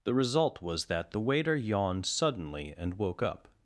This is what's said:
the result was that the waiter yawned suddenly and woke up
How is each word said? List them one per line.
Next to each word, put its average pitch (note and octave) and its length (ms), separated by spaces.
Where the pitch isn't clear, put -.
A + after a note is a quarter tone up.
the A#2+ 120
result C3 480
was E2+ 220
that E2+ 260
the G#2 80
waiter D3+ 360
yawned G2+ 520
suddenly D2+ 680
and F2+ 220
woke F#2+ 240
up F#2 260